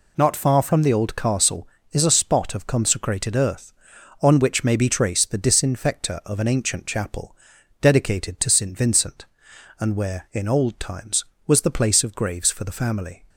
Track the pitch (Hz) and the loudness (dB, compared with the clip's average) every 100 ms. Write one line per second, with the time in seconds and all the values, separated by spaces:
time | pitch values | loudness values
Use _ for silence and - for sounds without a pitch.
0 | _ - 147 - 147 139 - 160 151 110 | _ 0 0 2 2 4 4 2 4 2
1 | 113 - 117 98 - 90 - _ _ 143 | 0 -2 -2 0 0 -2 -14 _ _ -2
2 | 160 - - 139 - 101 - 123 107 - | 2 0 2 0 0 -8 -4 -2 0 -2
3 | - 98 113 113 127 - - _ - - | -2 -4 -2 0 0 -2 -16 _ -20 -20
4 | - - 143 147 127 - 123 117 123 - | -20 2 4 6 4 2 0 2 2 2
5 | 107 90 - 107 123 - 135 123 151 - | 0 0 -2 0 2 2 2 -2 -4 -4
6 | - 85 - 101 113 127 - 87 - 110 | -8 -8 -8 -4 0 0 -2 -8 -6 -6
7 | 104 - - _ _ _ _ _ 143 135 | -6 -10 -12 _ _ _ _ _ 4 4
8 | - 98 - 92 123 - 95 90 120 110 | 2 -4 -6 -6 0 0 0 -2 2 2
9 | - - - _ - - - - 110 101 | 0 -10 -20 _ -20 -20 -20 -6 -4 -2
10 | 98 92 - 113 104 139 123 - - 92 | -4 -6 -8 -6 0 0 0 -4 -12 -12
11 | 104 - - _ - 147 170 - 113 - | -6 -6 -6 _ 2 2 2 0 2 2
12 | 117 - 101 87 - - 95 - 120 107 | 0 -4 -6 -2 -4 -4 -10 -4 -4 -4
13 | 85 80 - | -8 -16 -20